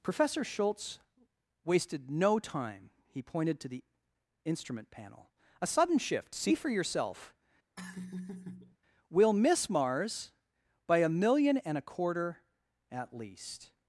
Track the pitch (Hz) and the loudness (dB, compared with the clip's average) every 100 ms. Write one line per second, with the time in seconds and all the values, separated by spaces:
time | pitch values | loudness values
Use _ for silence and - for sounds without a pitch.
0 | - 180 302 320 233 - 208 208 - - | -4 2 2 2 -4 0 0 -2 -10 -14
1 | _ _ _ _ _ _ 156 180 - 151 | _ _ _ _ _ _ 0 2 2 -8
2 | 131 151 196 214 - 151 117 98 - _ | -4 2 4 2 0 -6 -6 -8 -18 _
3 | _ 135 123 165 160 147 127 127 _ _ | _ -12 -6 -2 0 -2 -6 -12 _ _
4 | _ _ _ _ 156 165 - 113 107 - | _ _ _ _ -4 -4 -4 -10 -10 -18
5 | 104 117 - _ _ _ 180 - 349 311 | -18 -20 -20 _ _ _ 0 2 4 2
6 | - 131 - - 302 311 320 214 160 165 | 2 -4 -4 -4 0 0 0 -2 -2 -2
7 | 110 90 - _ _ _ _ - 185 185 | -4 -8 -18 _ _ _ _ -16 -14 -12
8 | 185 185 185 196 - - - _ _ _ | -10 -10 -10 -12 -14 -16 -20 _ _ _
9 | _ 165 220 208 262 349 - 170 127 131 | _ 4 6 6 4 4 2 0 2 0
10 | 208 - - _ _ _ _ _ - 170 | -4 -6 -12 _ _ _ _ _ 2 4
11 | 160 165 214 285 285 269 160 151 - - | 6 4 4 4 4 2 0 -4 -6 -4
12 | 175 170 175 170 _ _ _ _ _ 123 | -2 -2 -4 -8 _ _ _ _ _ -10
13 | 120 123 107 90 - - - _ | -10 -10 -12 -14 -16 -16 -18 _